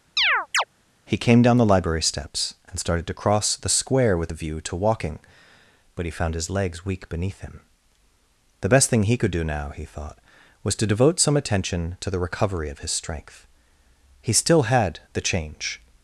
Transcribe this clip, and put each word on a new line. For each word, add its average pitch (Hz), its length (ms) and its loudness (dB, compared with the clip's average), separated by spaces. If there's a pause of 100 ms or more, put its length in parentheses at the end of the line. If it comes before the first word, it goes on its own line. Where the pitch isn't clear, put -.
(1080)
He 110 80 -2
came 120 260 6
down 120 140 6
the 110 180 6
library 85 280 2
steps - 540 -6 (120)
and 85 100 -10
started 85 300 -2
to 92 60 -8
cross - 420 0
the - 140 -8
square 120 480 2
with 82 160 -4
a 80 100 -10
view 78 220 -6
to - 140 -8
walking, 92 420 -2 (760)
but 85 120 -4
he 80 40 -4
found 82 220 -2
his 80 160 -6
legs 92 380 -4
weak 95 240 -6
beneath 87 300 -6
him. - 200 -16 (1000)
The 98 80 -2
best 135 180 4
thing 113 140 2
he 120 160 2
could 107 120 0
do 85 140 -2
now, 76 320 -4
he 78 80 -10
thought, 73 340 -14 (440)
was 101 140 -2
to 110 100 0
devote 123 340 4
some 147 160 4
attention 90 640 -2
to - 80 -6
the 92 100 -4
recovery 87 520 -2
of 69 80 -14
his 82 120 -10
strength. - 560 -10 (760)
He 113 100 -2
still 160 300 4
had 107 380 2 (120)
the - 80 -2
change - 640 -6 (180)